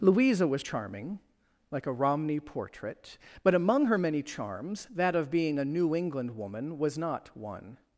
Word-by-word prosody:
Louisa 195 -1 +6
was 135 -1 -1
charming, 120 - -6 0.5
like 140 -2 -4
a 140 - -2
Romney 145 +3 +1
portrait, 150 0 -10 0.2
but 190 - +7
among 220 +11 +5
her 220 -3 +4
many 155 -5 +1
charms 155 - -7
that 180 0 +3
of 165 -5 +1
being 160 -3 +1
a 140 - 0
New 160 +3 +1
England 135 -9 -3
woman 110 +10 -7
was 150 0 0
not 165 +1 -5
one. 105 -3 -12
155 Hz, 165 wpm, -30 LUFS, 135-180 Hz, 0.5 s, but